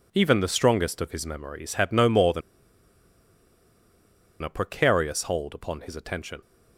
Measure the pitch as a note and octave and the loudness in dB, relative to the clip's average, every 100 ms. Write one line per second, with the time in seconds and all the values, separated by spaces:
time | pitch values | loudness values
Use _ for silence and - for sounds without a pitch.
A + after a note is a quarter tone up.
0 | _ F#3+ F#3 A2+ F#2 - B2 A2+ E2+ - | _ 0 4 4 2 2 4 4 0 -4
1 | E2 E2 D#2 D2+ C#2+ D2 D#2 - G2 A2+ | -6 -6 -8 -10 -12 -12 -8 -2 0 4
2 | A#2 A2 F2 E2 - _ _ _ _ _ | 4 6 4 2 -8 _ _ _ _ _
3 | _ _ _ _ _ _ _ _ _ _ | _ _ _ _ _ _ _ _ _ _
4 | _ _ _ _ D#2 - G2 - C#3+ F#2 | _ _ _ _ -10 -6 -8 0 2 2
5 | D#2 D2 - F2 D2 - - D#2 - D#2 | 0 -4 -4 -4 -4 -10 -10 -10 -10 -14
6 | - A2 - D#2+ _ _ _ | -10 -10 -10 -16 _ _ _